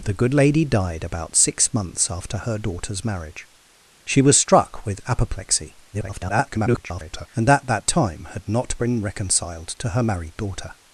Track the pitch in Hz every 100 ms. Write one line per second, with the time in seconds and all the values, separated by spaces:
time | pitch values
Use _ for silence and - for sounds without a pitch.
0 | - 98 123 143 143 147 151 113 92 82
1 | 85 85 80 - - - - 117 90 -
2 | - 87 - 98 120 107 107 85 - 98
3 | 117 95 78 - - _ _ _ _ _
4 | - 139 135 131 - 180 - - - 98
5 | - 123 113 - 95 - 76 - - 101
6 | - - 92 104 - 110 107 120 - 87
7 | 78 - - - 113 143 127 107 - 180
8 | 113 76 78 - - 113 - - 120 120
9 | 101 - 95 - 87 82 82 - 120 123
10 | 113 92 80 - 104 90 78 - _